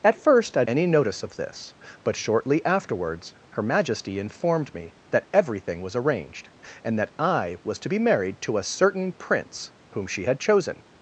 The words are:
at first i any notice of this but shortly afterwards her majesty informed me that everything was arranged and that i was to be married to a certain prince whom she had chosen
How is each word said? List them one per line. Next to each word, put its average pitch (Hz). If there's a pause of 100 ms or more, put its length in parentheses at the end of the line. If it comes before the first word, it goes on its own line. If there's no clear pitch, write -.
at -
first 247
i 131
any 147
notice 147
of 92
this - (300)
but 110
shortly 131
afterwards 90 (200)
her 107
majesty 117
informed 156
me 85 (160)
that -
everything 104
was 92
arranged 123 (340)
and 113
that 104
i 127
was 104
to 143
be 190
married 127
to 110
a 98
certain 185
prince - (220)
whom 98
she 90
had 135
chosen - (180)